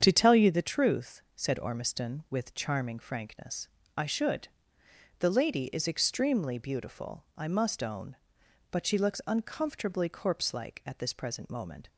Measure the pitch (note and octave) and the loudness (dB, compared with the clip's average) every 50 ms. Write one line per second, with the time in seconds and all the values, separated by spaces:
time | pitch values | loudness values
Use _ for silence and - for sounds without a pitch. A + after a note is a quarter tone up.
0 | - G3 F3+ - - A3+ A#3+ A3+ G#3+ G3 D#3+ E3+ - - - - C#4+ A3+ C3+ A2 | 6 6 6 8 8 10 10 10 8 8 6 4 0 0 0 4 4 4 4 2
1 | A#2+ - - - _ _ _ - - - C3+ - - A#2+ A#2 A#2 A#2+ - - - | -2 -8 -16 -20 _ _ _ -4 -2 0 0 0 -2 -6 -6 -4 -6 -6 -4 -4
2 | A#2+ A#2 B2 D3+ D#3 _ C3+ B2+ A#2+ - - - - - C#3+ C#3 B2+ A#2+ A2+ A#2 | -4 -4 -6 -8 -8 _ -4 -4 -4 -4 -8 -8 -4 -2 -2 -2 -2 -4 -6 -8
3 | - - C3+ A#2 A2 A2 - - - B2+ - - - _ _ _ _ _ _ - | -8 -8 -6 -6 -6 -10 -12 -14 -12 -10 -10 -10 -10 _ _ _ _ _ _ -4
4 | D3+ D3 - - D4 - - - - - _ _ _ _ _ _ _ - - - | -2 -2 -2 0 0 0 0 -2 -6 -14 _ _ _ _ _ _ _ -20 -20 -20
5 | - _ _ _ - F3 F#3+ A#3+ D4 E4 B3 C#3 C3 - - D#3+ - E3+ D#3+ - | -20 _ _ _ 0 4 4 4 2 2 0 -2 -4 -2 -4 -2 -2 -2 -2 0
6 | - - - - B3+ D4 C#4 G#3+ D#3+ C3 B2 A#2+ - C3 C3+ B2 - - - - | -2 -2 0 0 2 2 2 2 0 -2 -4 -4 -4 -2 -4 -4 -4 -6 -10 -10
7 | - - - - _ _ _ - D#3 D#3 F3+ G#3 A3+ G#3+ - - B2+ A2 G#2+ G2 | -10 -10 -10 -12 _ _ _ -8 -4 -2 0 0 0 0 -2 -4 -4 -4 -4 -6
8 | F#2+ - C3+ _ _ _ _ _ _ _ _ _ _ _ - F3 - - G#3+ F#3+ | -10 -12 -14 _ _ _ _ _ _ _ _ _ _ _ -6 -4 -2 0 0 2
9 | G3 G3+ G3 - - - A3 A3+ A3 - - - D#4 D4+ - - - G3 F3+ F#3 | 2 0 0 -2 -4 -2 -2 -2 -2 -4 -4 -4 -4 -4 -4 -4 -6 -4 0 0
10 | F3 E3+ - - - G3 E3 - - - - A#2+ A2+ A2 - - _ C3+ C3+ _ | -2 -2 -4 -2 -2 -2 0 0 -2 -4 -4 -6 -8 -8 -12 -10 _ -10 -6 _
11 | - - - - - A#2+ A2+ - D3 - - B2 G#2 E2+ D2+ C#2+ - - _ | -6 -6 -6 -6 -6 -6 -6 -8 -10 -8 -6 -6 -6 -6 -10 -12 -16 -18 _